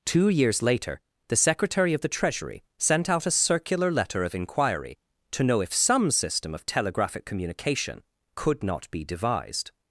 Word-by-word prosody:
Two 185 +4 +4
years 130 - +3
later 120 0 0 0.3
the 115 - 0
Secretary 180 - +4
of 150 - -1
the - - -2
Treasury - - -3
sent 165 +3 +3
out 170 -1 +1
a 180 - 0
circular 180 +2 +3
letter 100 - -1
of 90 +1 -5
inquiry 90 -1 -2 0.3
to 135 - -1
know 125 -5 +3
if 90 - -6
some 240 - +4
system 85 -7 +1
of 75 - -11
telegraphic - - -2
communication 95 +9 -4 0.3
could - - -2
not - - -5
be 80 -3 -8
devised. 90 +3 -3
145 Hz, 165 wpm, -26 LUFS, -, 0.3 s, Two